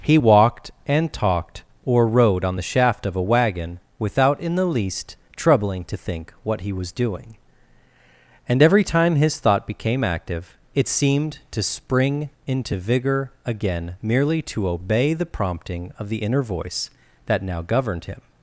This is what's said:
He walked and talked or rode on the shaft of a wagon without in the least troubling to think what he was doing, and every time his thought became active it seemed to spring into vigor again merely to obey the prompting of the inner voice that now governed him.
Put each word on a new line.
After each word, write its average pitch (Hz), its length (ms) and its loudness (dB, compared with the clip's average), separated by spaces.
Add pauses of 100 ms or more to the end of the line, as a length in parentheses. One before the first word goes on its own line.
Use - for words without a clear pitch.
He 156 160 4
walked 113 540 6 (160)
and 156 260 0
talked 90 500 -2 (220)
or 120 240 4
rode 110 360 4
on 92 120 -2
the 92 80 -4
shaft 123 420 0
of 95 120 -4
a 92 60 0
wagon 90 560 0 (200)
without 135 420 0
in 170 140 -4
the 185 100 0
least 117 520 -4 (180)
troubling 101 500 2
to 101 120 -6
think 82 360 -8 (100)
what 107 180 -2
he 98 120 -6
was 92 200 -6
doing, 110 420 -4 (1120)
and 131 160 4
every 185 220 6
time 165 320 2
his 151 220 2
thought - 280 2
became 117 380 -2
active 85 500 -4 (180)
it 139 140 0
seemed 147 520 0 (120)
to 113 120 -4
spring 139 680 -2 (180)
into 131 300 -4
vigor 127 560 -2 (120)
again 90 560 -4
merely 143 400 0
to 98 280 -4
obey 107 440 0
the 165 120 -4
prompting 87 760 -6
of 104 100 -8
the 110 100 -4
inner 117 240 0
voice - 480 -8 (340)
that 95 180 0
now 90 180 -4
governed 101 440 -2
him. - 160 -12 (220)